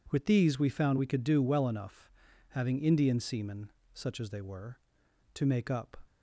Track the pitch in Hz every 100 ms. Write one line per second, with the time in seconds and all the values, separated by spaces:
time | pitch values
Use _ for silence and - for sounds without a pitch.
0 | - 143 - 208 165 135 143 - 147 135
1 | 131 135 123 151 127 147 131 107 101 -
2 | - - - - _ 139 127 131 156 160
3 | 139 120 - 120 101 101 104 _ _ -
4 | 135 - 110 104 98 95 107 127 _ _
5 | _ _ _ - 139 123 - 123 107 -
6 | - _